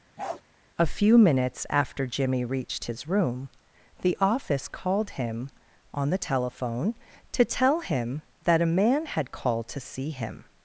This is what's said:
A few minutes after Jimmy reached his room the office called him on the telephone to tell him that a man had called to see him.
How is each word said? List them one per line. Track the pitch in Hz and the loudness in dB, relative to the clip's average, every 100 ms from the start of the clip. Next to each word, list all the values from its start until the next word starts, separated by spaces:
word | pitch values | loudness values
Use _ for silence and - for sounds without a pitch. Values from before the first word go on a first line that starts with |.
| _ - - - _ _ _ - | _ -10 -10 -10 _ _ _ 0
A | 165 | 2
few | - 208 233 | 4 6 8
minutes | 196 131 127 - - | 8 4 0 -4 -2
after | 147 - - 131 | -2 -2 -4 -6
Jimmy | - 131 127 | -2 0 0
reached | 120 131 - - | -2 -4 -6 -8
his | - 113 147 | -6 -8 -2
room | 202 151 123 135 - _ _ _ - | 0 0 -2 -10 -16 _ _ _ -2
the | 185 175 | 0 2
office | 196 254 - 139 - | 0 0 0 -2 -2
called | - 180 196 214 | -6 -2 -2 -2
him | - 120 113 135 _ _ _ _ | -4 -4 -4 -8 _ _ _ _
on | 143 139 | -4 -2
the | 175 | -2
telephone | - 135 123 - 143 120 170 - - - - | -2 -2 -2 -4 -4 -2 -2 -4 -16 -20 -8
to | - | 2
tell | 240 - 262 330 | 2 4 2 2
him | - 139 117 143 _ _ | 0 -2 -2 -6 _ _
that | - 165 | 2 2
a | |
man | 165 170 214 277 | 4 4 4 2
had | 320 - 147 | 0 -4 -4
called | - 127 117 113 | -4 -2 -2 -4
to | 147 | -10
see | - - 139 | -8 -8 -6
him. | 127 117 - - _ | -6 -8 -8 -18 _